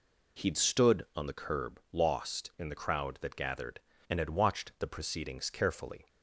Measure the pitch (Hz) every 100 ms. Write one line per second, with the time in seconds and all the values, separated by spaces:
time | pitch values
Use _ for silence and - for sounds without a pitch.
0 | _ _ _ - 98 - - - 120 101
1 | - - 71 - - 73 60 64 _ 85
2 | 80 65 - - - - 80 73 - 76
3 | 71 69 71 - 67 65 60 - _ _
4 | _ 90 80 87 104 - - _ 85 -
5 | 78 85 73 65 - - 95 - - -
6 | - _